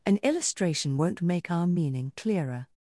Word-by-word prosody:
An 200 0 +4
illustration 180 - +1
won't 165 +6 0
make 175 0 0
our 170 0 +1
meaning 140 -7 0
clearer. 140 - -3
170 Hz, 145 wpm, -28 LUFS, 140-185 Hz, -, An